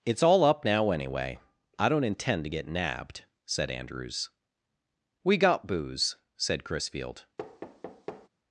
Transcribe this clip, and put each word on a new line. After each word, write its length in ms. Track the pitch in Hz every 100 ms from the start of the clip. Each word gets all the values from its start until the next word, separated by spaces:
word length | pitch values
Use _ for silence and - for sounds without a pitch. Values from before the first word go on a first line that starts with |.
"It's 200 | - 113
all 200 | 165 190
up 220 | 147 151
now 240 | 110 107 107
anyway. 480 | 82 67 65 65 64 _ _ _ -
I 100 | 107
don't 160 | 151
intend 400 | 123 98 - 92
to 60 | 76
get 180 | 78 69
nabbed," 600 | 85 82 62 67 - _ _
said 260 | - - 71
Andrews. 600 | 64 65 64 62 - - _ _ _ _ _ _ _ _ _
"We 120 | 180 202
got 320 | 185 151 98
booze," 480 | 90 69 65 - - _ _
said 260 | - 80
Chrisfield. 600 | - 78 - 71 62 - _ - - - - _ - - - - _ _ _